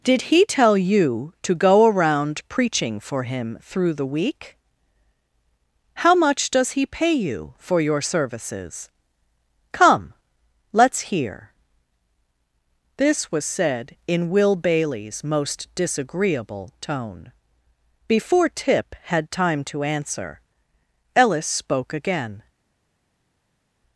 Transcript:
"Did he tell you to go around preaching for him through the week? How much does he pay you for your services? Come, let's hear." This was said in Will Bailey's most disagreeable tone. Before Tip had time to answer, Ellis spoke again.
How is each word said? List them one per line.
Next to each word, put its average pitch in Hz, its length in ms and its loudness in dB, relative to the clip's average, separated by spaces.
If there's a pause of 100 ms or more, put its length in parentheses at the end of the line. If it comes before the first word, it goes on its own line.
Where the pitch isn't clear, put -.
"Did 254 200 2
he 349 220 4
tell 220 320 4
you 175 560 2 (100)
to 185 100 -2
go 196 320 6
around 156 640 0
preaching 151 500 -2
for 131 240 -6
him 117 380 -6
through 180 320 -2
the 143 120 -4
week? 156 520 -6 (1400)
How 349 200 6
much 302 340 2
does 262 220 0
he 277 160 -2
pay 339 260 0
you 139 460 -4
for 180 200 0
your 151 220 0
services? 113 880 -6 (840)
Come, 226 440 2 (580)
let's 240 380 2
hear." 139 420 -6 (1400)
This - 340 0
was 147 140 -4
said 139 500 -4 (120)
in 170 240 -2
Will 202 240 4
Bailey's 156 680 -2
most 147 520 -4
disagreeable 143 960 -4 (100)
tone. 120 500 -10 (760)
Before 320 400 2
Tip - 560 -2
had 160 300 -4
time 165 320 0
to 147 180 -6
answer, 143 580 -6 (720)
Ellis 202 340 4
spoke - 460 -4
again. 139 500 -6 (1500)